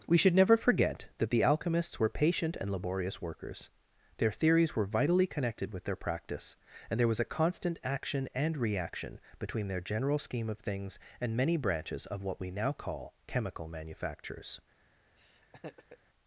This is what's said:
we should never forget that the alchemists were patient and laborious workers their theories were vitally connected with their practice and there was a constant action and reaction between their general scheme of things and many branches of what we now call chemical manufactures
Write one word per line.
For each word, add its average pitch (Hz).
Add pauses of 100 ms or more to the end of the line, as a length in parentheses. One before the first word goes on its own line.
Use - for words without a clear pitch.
we 170
should 175
never 190
forget 143 (100)
that 113
the 117
alchemists 160
were 113
patient -
and 101
laborious 92
workers - (460)
their 110
theories 165
were 107
vitally 143
connected 117
with -
their 95
practice - (320)
and 117
there 120
was 113
a 120
constant 170
action 135
and 156
reaction 92 (200)
between 104
their 95
general 127
scheme 113
of 107
things 98 (240)
and 113
many 156
branches 82
of 98
what 98
we 92
now 107
call 71 (120)
chemical 98
manufactures 80 (1700)